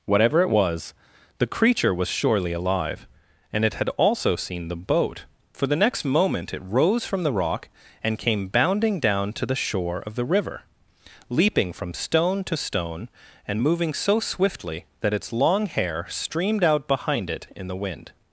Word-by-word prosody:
Whatever 115 - +5
it 185 - +2
was, 90 -7 +1 0.4
the - - +1
creature 230 - +3
was 90 0 -1
surely 90 -2 +1
alive, 90 +2 -2 0.5
and 105 - +1
it 110 - +2
had - - -1
also 200 - +2
seen 85 -1 -6
the 85 - -5
boat, 85 +2 -1 0.3
for 140 - -1
the 145 - +2
next 205 +2 +2
moment 155 +8 +1
it - - -5
rose 145 - +2
from 195 -2 -2
the 150 -4 +1
rock 95 -4 -2 0.3
and 110 0 0
came 105 -5 0
bounding 190 - +2
down 105 -5 +1
to - - -3
the 130 - -1
shore 90 -8 -2
of 105 0 -9
the 120 - -1
river, 190 +7 -1 0.7
leaping 150 - +3
from 85 +1 -8
stone 180 - +1
to 165 - -2
stone, 85 - -4 0.4
and 105 +3 -1
moving 165 +3 +1
so 205 +8 +2
swiftly 140 - -2 0.2
that 105 -1 +1
its 105 - -4
long 180 - +3
hair 85 - -2
streamed 195 +5 -1
out 150 -4 +3
behind 135 -2 0
it - - -5
in 95 - -9
the 95 0 -6
wind. 95 -6 -7
115 Hz, 175 wpm, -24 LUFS, -, 0.7 s, Whatever